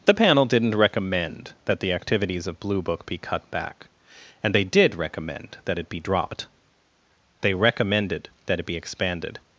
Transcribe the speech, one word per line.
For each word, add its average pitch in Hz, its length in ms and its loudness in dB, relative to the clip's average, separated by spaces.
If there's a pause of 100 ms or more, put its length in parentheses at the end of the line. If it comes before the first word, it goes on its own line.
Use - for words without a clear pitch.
The - 100 6
panel 156 300 6
didn't 113 300 2
recommend 95 760 0 (120)
that 98 140 0
the 95 140 0
activities 92 540 -2
of 87 120 -10
Blue 101 220 -2
Book 85 240 -6
be 87 140 -8
cut - 320 -8
back, 80 340 -8 (560)
and 104 140 0
they 101 100 4
did 190 300 4
recommend 80 720 -8
that 87 120 -4
it 82 120 -10
be 85 100 -8
dropped. 87 460 -4 (960)
They 101 120 2
recommended 101 760 0 (160)
that 87 140 0
it 82 60 -10
be 87 100 -6
expanded. 85 640 -6 (180)